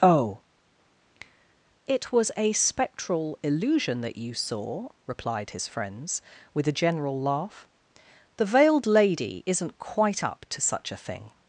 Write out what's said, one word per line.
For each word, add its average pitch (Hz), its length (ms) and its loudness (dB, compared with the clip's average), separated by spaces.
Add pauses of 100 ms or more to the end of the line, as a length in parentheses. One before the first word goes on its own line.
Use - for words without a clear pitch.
"Oh, 135 380 4 (1500)
it - 240 -2
was 226 260 4
a 214 160 2
spectral - 920 -2
illusion 156 580 0
that 117 160 -6
you 117 160 -8
saw!" 117 540 -6 (180)
replied 113 460 -6
his - 180 -8
friends, 107 540 -6 (320)
with 147 140 0
a 147 40 2
general 147 480 0
laugh. 139 460 -2 (680)
"The 220 100 0
Veiled 277 400 6
Lady 196 600 4
isn't 180 340 -2
quite - 460 -2
up - 260 -6
to - 120 -8
such - 300 -4
a 101 60 -10
thing." 101 320 -12 (200)